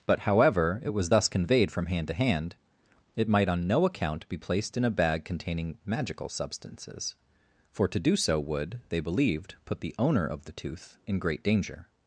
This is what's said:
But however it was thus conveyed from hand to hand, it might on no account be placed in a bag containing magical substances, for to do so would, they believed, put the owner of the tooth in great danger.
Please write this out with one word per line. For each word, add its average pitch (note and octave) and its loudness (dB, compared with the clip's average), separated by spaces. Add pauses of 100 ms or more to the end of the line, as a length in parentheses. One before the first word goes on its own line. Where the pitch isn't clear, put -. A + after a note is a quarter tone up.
But F#2+ 4
however G2+ 4
it A2+ -2
was G2 0
thus G#2+ 4
conveyed G2 2
from E2+ -4
hand E2+ -2
to D#2 -4
hand, E2+ 0 (600)
it A2+ 0
might G2+ 4
on F2 0
no C3+ 4
account D#2 -4
be F2 -6
placed G#2 -4
in B2 2
a A#2+ 2
bag E2 0
containing E2 -6
magical G2 -6
substances, - -10 (560)
for F#2+ 2
to G2+ -2
do E3 4
so D#2 0
would, D#2 -4 (100)
they E2+ -2
believed, F2 -2 (100)
put - -6
the - -8
owner A#2 2
of C#2+ -8
the - -14
tooth - -12
in G2 -2
great E2 -2
danger. E2+ 0 (200)